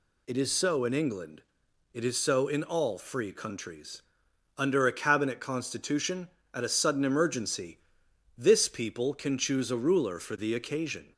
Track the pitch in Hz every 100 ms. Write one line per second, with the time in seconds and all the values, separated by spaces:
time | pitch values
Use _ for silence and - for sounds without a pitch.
0 | _ _ - 127 135 - 185 151 120 139
1 | 151 98 80 78 _ _ _ _ _ 120
2 | 120 120 - 131 135 147 170 170 135 92
3 | - 135 104 - 110 101 - 78 73 -
4 | _ _ _ _ _ - 139 139 127 -
5 | 147 147 139 120 - 127 - 117 - 147
6 | - 185 175 _ _ 127 120 - 160 139
7 | 139 139 165 135 98 - 85 - _ _
8 | _ _ _ - 143 214 - - 110 -
9 | 127 143 147 131 - 135 117 123 135 185
10 | 110 87 - 101 110 117 - 147 160 104
11 | 73